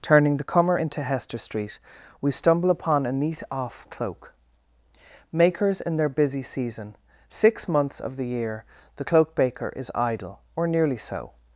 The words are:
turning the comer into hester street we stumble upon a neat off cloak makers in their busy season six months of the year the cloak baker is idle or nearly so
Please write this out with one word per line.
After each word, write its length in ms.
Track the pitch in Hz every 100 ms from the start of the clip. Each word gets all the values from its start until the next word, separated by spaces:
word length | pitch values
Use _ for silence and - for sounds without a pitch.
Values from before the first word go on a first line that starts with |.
turning 360 | - 151 147 143
the 60 |
comer 340 | - 175 175
into 280 | 180 160 -
hester 360 | 131 131 - 120
street 400 | - 110 104 - - - - -
we 100 | 143
stumble 400 | - 170 165 180
upon 360 | 175 170 147 127
a 60 |
neat 300 | 135 151 156 -
off 360 | 135 123 - -
cloak 440 | - 110 - - _ _ _ _ _ _ _ - - _
makers 480 | 165 175 175 202 190
in 160 | - 160
their 120 | 151
busy 340 | 135 147 139
season 540 | 127 - 120 113 107 - _ _ _
six 400 | - 214 220 -
months 320 | 151 143 -
of 160 | - 131
the 100 | 123
year 380 | 123 113 110 - - - -
the 80 |
cloak 320 | 143 165 156
baker 380 | - 127 - 113
is 160 | - 127
idle 460 | - 120 113 92 101 _
or 120 | - 170
nearly 300 | 165 156 120
so 360 | - 92 57 _ _